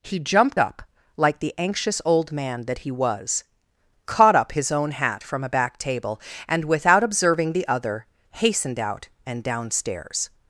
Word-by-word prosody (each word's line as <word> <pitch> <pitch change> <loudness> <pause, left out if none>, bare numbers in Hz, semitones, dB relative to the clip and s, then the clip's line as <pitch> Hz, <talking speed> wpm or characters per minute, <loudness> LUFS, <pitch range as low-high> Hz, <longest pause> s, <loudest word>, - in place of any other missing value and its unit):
He 190 -2 -5
jumped 215 - +3
up - - 0 0.3
like 150 -1 +2
the 155 - -4
anxious 200 +2 -1
old 165 -1 +2
man 130 -5 -6
that 125 0 -4
he 140 - -8
was, 125 -5 -2 0.6
caught 220 -1 +7
up - - +2
his 145 -3 -1
own 150 0 -1
hat 140 -1 -2
from 135 -2 -6
a 130 - -6
back 125 -2 -1
table, 120 -6 -5 0.3
and 165 +1 0
without 165 +5 +5
observing 170 -7 +2
the 185 +1 -2
other 115 -2 -3 0.3
hastened 205 - 0
out 105 -3 -6 0.2
and 120 -2 -7
downstairs. 115 -3 -3
150 Hz, 165 wpm, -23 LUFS, 125-175 Hz, 0.6 s, caught